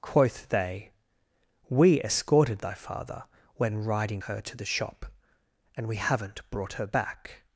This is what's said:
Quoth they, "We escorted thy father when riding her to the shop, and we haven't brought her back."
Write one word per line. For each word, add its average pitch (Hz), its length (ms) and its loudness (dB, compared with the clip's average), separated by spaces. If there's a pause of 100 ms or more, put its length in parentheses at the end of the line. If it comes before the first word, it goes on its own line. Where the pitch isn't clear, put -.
Quoth - 480 2
they, 95 420 -2 (760)
"We 147 320 8
escorted 123 580 2
thy 98 140 -6
father - 520 -10 (300)
when 107 280 -2
riding 107 380 -2
her 104 260 -6
to - 140 -12
the 104 80 -10
shop, - 420 -6 (720)
and 113 100 -6
we 110 100 -4
haven't 101 540 -4
brought 101 240 -4
her 107 120 -4
back." - 560 -6 (120)